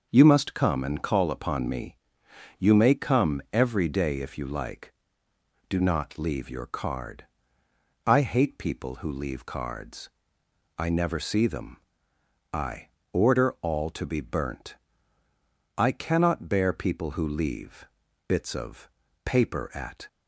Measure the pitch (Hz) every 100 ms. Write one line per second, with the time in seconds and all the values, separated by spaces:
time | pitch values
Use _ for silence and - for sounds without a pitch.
0 | _ 120 151 143 - - 117 65 67 73
1 | - 104 85 69 - 71 62 64 57 _
2 | _ _ _ - - _ 98 107 117 143
3 | - 131 85 71 - 110 127 110 85 82
4 | 82 69 67 - 67 71 60 50 - _
5 | _ _ _ _ _ _ _ 92 92 80
6 | 71 - 80 69 64 64 64 - 87 65
7 | 58 58 - _ _ _ _ _ _ _
8 | - 127 127 120 143 - - - 65 65
9 | 80 67 69 65 - - 60 57 55 -
10 | - _ _ _ _ _ _ - 85 85
11 | 85 80 - 104 113 69 57 62 _ _
12 | _ _ _ _ _ 80 65 52 - _
13 | _ 87 113 127 127 - 85 76 80 -
14 | 80 78 65 82 65 - - - _ _
15 | _ _ _ _ _ _ _ - 117 127
16 | - 165 175 165 80 98 92 - 95 82
17 | 80 78 78 76 78 55 50 - - _
18 | _ _ _ 87 - - 57 - - _
19 | _ _ - 127 117 71 58 69 62 -
20 | - _